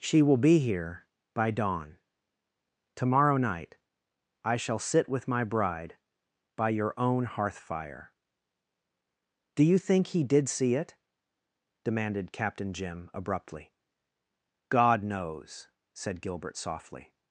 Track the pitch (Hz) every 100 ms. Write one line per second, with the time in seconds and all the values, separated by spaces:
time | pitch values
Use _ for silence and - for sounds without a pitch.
0 | - 160 147 131 147 170 127 90 82 85
1 | _ _ _ 113 113 107 104 87 76 82
2 | _ _ _ _ _ _ _ _ _ -
3 | 127 131 147 139 123 85 - - _ _
4 | _ _ _ _ 113 117 - 110 - 165
5 | - 131 - 120 110 110 95 82 82 -
6 | _ _ _ _ _ - 113 110 107 -
7 | 123 127 120 - 101 - - 80 76 65
8 | 78 _ _ _ _ _ _ _ _ _
9 | _ _ _ _ _ - 156 185 - 190
10 | 180 175 127 143 135 - 131 123 170 _
11 | _ _ _ _ _ _ _ _ - 110
12 | 107 101 90 - 107 - 98 90 92 85
13 | 87 101 92 95 - 78 76 _ _ _
14 | _ _ _ _ _ _ _ 123 120 113
15 | 104 101 85 78 - - - _ _ -
16 | 104 87 98 87 82 - 90 80 - 65
17 | - _ _